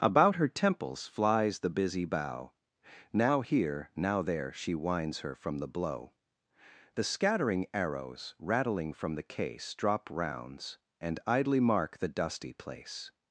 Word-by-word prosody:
About 200 -2 +8
her 155 -4 +5
temples 175 - 0
flies 105 -1 +3
the 90 - 0
busy 95 0 0
bow; 70 -6 -4 0.6
Now 125 +6 +5
here, 75 - 0
now 100 0 +1
there, 80 -8 -2
she 90 - -3
winds 80 -1 -2
her - - -6
from 75 - -5
the 70 +1 -5
blow; 65 - -5 0.8
The - - 0
scattering 95 0 +2
arrows, 70 -10 -4
rattling 110 - 0
from 80 +3 -4
the 75 - -6
case, - - -6
Drop 105 0 0
rounds, 70 -5 -5 0.2
and 85 -1 -3
idly 135 +4 +4
mark 105 -10 +3
the - - -1
dusty 65 - -4
place. - - -10
90 Hz, 145 wpm, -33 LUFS, 75-110 Hz, 0.8 s, About